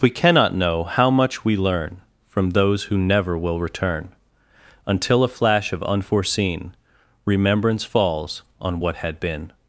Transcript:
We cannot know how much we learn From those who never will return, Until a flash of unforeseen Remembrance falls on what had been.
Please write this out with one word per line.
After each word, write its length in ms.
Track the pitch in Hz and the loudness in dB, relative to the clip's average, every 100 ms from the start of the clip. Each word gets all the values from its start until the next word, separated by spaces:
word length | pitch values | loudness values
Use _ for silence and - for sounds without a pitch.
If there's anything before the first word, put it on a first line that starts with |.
We 80 | 123 | 2
cannot 460 | - 175 165 110 | 4 4 4 2
know 280 | 92 87 82 | 2 0 0
how 280 | 87 - 127 | -2 2 2
much 340 | 131 127 - | 4 2 0
we 100 | 110 | -2
learn 460 | 104 95 90 78 92 _ _ _ | 0 0 -2 -4 -12 _ _ _
From 240 | - 92 | -2 2
those 340 | 95 98 101 | 2 2 0
who 120 | - 98 | -2 -2
never 400 | 92 101 90 85 | 2 0 0 -4
will 220 | 87 85 | -2 -2
return, 500 | 85 - 95 80 85 _ _ _ _ _ - _ - | -4 -4 -4 -4 -8 _ _ _ _ _ -20 _ -4
Until 360 | 101 - 123 | -4 0 2
a 40 | 127 | 2
flash 440 | - 113 104 - | 0 2 2 0
of 120 | 87 | -6
unforeseen 920 | - 101 98 104 92 - 95 82 90 - _ _ _ _ | -2 -4 0 -2 0 -2 -2 -4 -12 -18 _ _ _ _
Remembrance 600 | - 98 98 104 113 110 | 0 2 4 2 0 -2
falls 580 | - 117 95 78 76 - _ _ | -2 0 2 0 -6 -12 _ _
on 220 | 92 87 | -6 -2
what 160 | 85 82 | -4 -4
had 240 | 85 80 | -8 -6
been. 320 | 87 76 85 _ | -6 -6 -10 _